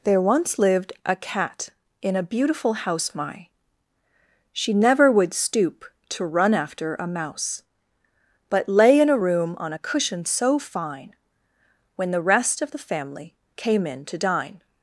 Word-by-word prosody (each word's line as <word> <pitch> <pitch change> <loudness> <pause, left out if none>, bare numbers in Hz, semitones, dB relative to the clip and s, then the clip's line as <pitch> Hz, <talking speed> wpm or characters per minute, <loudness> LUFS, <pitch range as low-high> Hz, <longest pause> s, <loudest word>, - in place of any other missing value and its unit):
THERE 200 -2 +4
once 235 - +2
lived 190 -3 +2
a 185 - +1
Cat 185 - -5 0.3
in 190 0 -2
a 190 - -1
beautiful 245 - -1
house; 175 -6 -3
my 170 +5 -9 1.0
She 225 - -2
never 260 +7 +6
would 195 -7 +3
stoop 445 - 0 0.2
to 190 - -5
run 180 +6 +3
after 160 -2 -5
a - - -7
mouse, 170 -4 -5 0.9
But 195 - 0
lay 220 +8 +7
in 300 0 +5
a 280 -3 +4
room 175 -3 -1
on 160 -2 -7
a - - -7
cushion 190 - -2
so 255 - +2
fine, 285 - -8 0.8
When 185 -1 -3
the 175 - 0
rest 195 - +3
of 295 - -4
the 300 - -10
family 145 - -9 0.2
came 215 -6 0
in 135 -1 -10
to 175 - -9
dine. 190 +1 -3
190 Hz, 160 wpm, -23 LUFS, 170-235 Hz, 1.0 s, lay